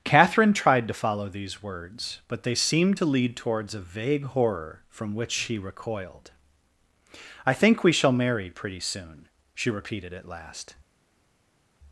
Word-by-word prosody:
Catherine 180 +8 +7
tried 125 - +4
to 110 - -4
follow 105 -4 -3
these 95 0 -10
words, 85 -4 -9
but - - -8
they 120 -1 -2
seemed 175 +10 +3
to 185 - -1
lead 125 -5 +1
towards 110 -3 -4
a 105 - -9
vague 115 +11 -3
horror 115 - -2
from 105 -2 -8
which 115 +1 -5
she 115 -2 -2
recoiled. 95 -1 -10 1.1
"I 130 - +4
think 215 - +5
we 180 - +7
shall 145 -3 +4
marry 125 -6 0
pretty 95 0 -10
soon," 85 -4 -7 0.3
she 120 - -1
repeated 100 -3 -8
at 90 -1 -14
last. 80 -3 -13
110 Hz, 150 wpm, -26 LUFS, 95-130 Hz, 1.1 s, Catherine